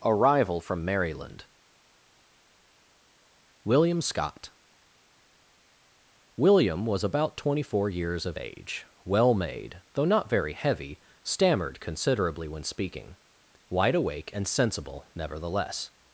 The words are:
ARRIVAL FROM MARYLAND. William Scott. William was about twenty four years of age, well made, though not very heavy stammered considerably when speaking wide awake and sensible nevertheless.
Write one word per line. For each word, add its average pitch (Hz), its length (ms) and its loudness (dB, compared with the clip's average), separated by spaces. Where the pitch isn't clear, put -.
ARRIVAL 110 580 4
FROM 85 220 -4
MARYLAND. 82 600 -4
William 165 380 4
Scott. - 480 -6
William 117 520 4
was 101 160 0
about 147 340 -2
twenty 147 240 0
four 104 260 0
years 87 380 -2
of 87 140 -4
age, - 480 -10
well 113 300 4
made, 67 480 -4
though 143 120 0
not 202 240 2
very 78 240 0
heavy 76 460 -4
stammered 101 600 0
considerably 82 680 -2
when 78 160 -10
speaking 87 540 -8
wide 101 280 2
awake 78 380 -2
and 101 140 -4
sensible 76 640 -2
nevertheless. 80 800 -6